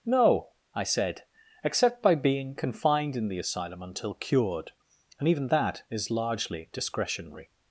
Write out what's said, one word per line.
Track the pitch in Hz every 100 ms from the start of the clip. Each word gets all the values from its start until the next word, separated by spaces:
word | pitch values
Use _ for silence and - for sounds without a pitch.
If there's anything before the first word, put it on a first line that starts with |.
"No," | 233 254 226 95 - _ _
I | 208
said, | 196 - 95 - _ _ _ _
"except | 151 - 240 240
by | 196
being | 160 135 135 135
confined | 139 139 - 151 147 151
in | 131 107
the | 92
asylum | - - 87 90
until | 92 90 107
cured | 92 - 135 104 85 - _ _ _ _ _
and | 147
even | 156 131
that | 151 110 - -
is | 110 -
largely | 113 117 113 - 82 80
discretionary." | - - - 95 - 82 78 80 _ _